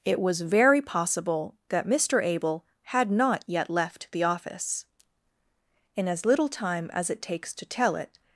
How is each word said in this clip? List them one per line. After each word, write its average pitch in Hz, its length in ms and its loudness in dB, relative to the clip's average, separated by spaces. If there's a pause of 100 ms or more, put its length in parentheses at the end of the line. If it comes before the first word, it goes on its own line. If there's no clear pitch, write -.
It 190 160 0
was 180 220 0
very 233 400 4
possible 175 720 -2 (140)
that - 160 0
Mister 254 360 2
Abel 160 440 -2 (200)
had 254 260 0
not 226 340 2
yet 170 240 -2
left 165 420 -2
the 170 120 -2
office. - 600 -4 (1080)
In 190 120 -2
as 175 180 -4
little 285 240 4
time 175 420 -4
as 180 200 -4
it - 100 -6
takes - 320 -8
to - 140 -12
tell 233 280 0
it - 220 -10 (180)